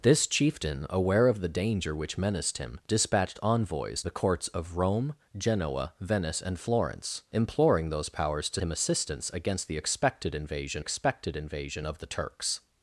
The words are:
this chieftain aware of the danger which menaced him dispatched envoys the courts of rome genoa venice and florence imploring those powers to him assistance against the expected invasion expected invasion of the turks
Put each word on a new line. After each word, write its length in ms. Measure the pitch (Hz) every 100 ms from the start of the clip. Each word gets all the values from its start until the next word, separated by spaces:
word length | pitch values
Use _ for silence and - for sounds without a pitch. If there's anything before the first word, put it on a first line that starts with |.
this 220 | 117 156
chieftain 600 | - - 147 - 78 69 76
aware 380 | 95 92 101 123
of 140 | 107
the 60 | 87
danger 480 | 85 107 101 82
which 220 | 76 76 -
menaced 400 | 98 92 - -
him 220 | 62 60 -
dispatched 500 | 110 - 104 92 -
envoys 580 | 107 117 101 76 52 52
the 80 | -
courts 380 | - 98 87 -
of 280 | 92 82 87
rome 380 | 92 107 143 147 _ 98
genoa 580 | 117 110 78 67 67 _
venice 440 | 92 104 80 -
and 180 | 90 90
florence 640 | - 117 82 50 - - _
imploring 560 | 110 113 - 156 92 80
those 220 | 76 76
powers 400 | - 78 76 -
to 100 | -
him 100 | 85
assistance 600 | 82 - 170 - 76 -
against 360 | 92 101 95 -
the 100 | 78
expected 560 | - - 139 - 85
invasion 520 | 76 76 73 69 78
expected 560 | 76 - 135 - -
invasion 520 | 76 76 73 71 -
of 140 | 76 76
the 80 | 80
turks 520 | - - - - - _ _